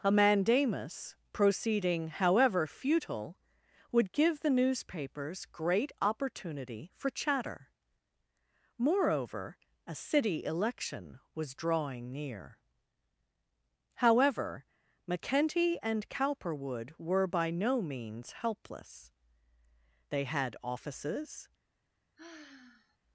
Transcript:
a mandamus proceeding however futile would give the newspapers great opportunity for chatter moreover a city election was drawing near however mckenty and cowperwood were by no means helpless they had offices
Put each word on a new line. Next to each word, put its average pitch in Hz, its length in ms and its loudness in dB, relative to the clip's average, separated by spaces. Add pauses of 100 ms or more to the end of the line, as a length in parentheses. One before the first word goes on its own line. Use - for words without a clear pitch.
a 202 80 4
mandamus 208 1040 4 (160)
proceeding 196 760 2
however 185 580 4
futile 156 720 -2 (540)
would 233 200 4
give 311 280 2
the 311 100 0
newspapers 190 960 -2
great 175 460 0 (100)
opportunity 151 920 -4
for - 200 -4
chatter - 600 -4 (1080)
moreover 175 800 0 (260)
a 165 80 -10
city 214 500 0
election 156 760 -4 (160)
was 151 180 -6
drawing 143 580 -2
near 127 480 -8 (1400)
however 226 720 2 (420)
mckenty 311 760 0
and 220 260 -2
cowperwood 143 880 -4
were 185 300 2
by 165 240 0
no 214 280 0
means 120 520 -6 (100)
helpless - 680 -8 (1000)
they 143 140 -2
had 131 400 -2
offices 147 840 -8 (1700)